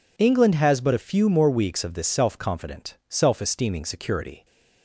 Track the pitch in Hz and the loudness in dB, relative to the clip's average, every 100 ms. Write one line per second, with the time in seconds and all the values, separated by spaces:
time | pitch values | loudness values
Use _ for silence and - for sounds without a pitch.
0 | _ - 220 254 233 156 151 135 135 120 | _ 0 2 4 4 4 2 2 0 -2
1 | - 196 214 170 151 123 98 - 87 85 | -2 0 2 4 2 2 -2 -4 -8 -6
2 | 80 - 117 - - 85 76 73 - - | -4 0 -2 -2 -6 -6 -10 -14 -16 -20
3 | _ - 147 113 - - 120 85 78 - | _ 0 0 0 -4 -4 -4 -4 -8 -10
4 | - 90 - - _ _ _ _ | -6 -6 -6 -16 _ _ _ _